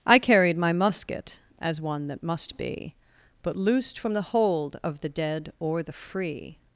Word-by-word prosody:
"I 240 - +11
carried 190 -9 +6
my 170 -1 +3
musket, 190 +2 -1 0.2
as 165 -1 -2
one 150 -2 -4
that 140 -2 -9
must 165 -2 -3
be 60 - -7 0.5
But 175 - -3
loosed 230 +7 +1
from 225 -2 -2
the 210 +1 -3
hold 180 -11 +2
of 145 -3 -5
the 155 - -4
dead, 155 +1 -4
or 165 +1 -2
the 155 0 -13
free! 170 -4 -7
170 Hz, 180 wpm, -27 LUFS, 155-195 Hz, 0.5 s, I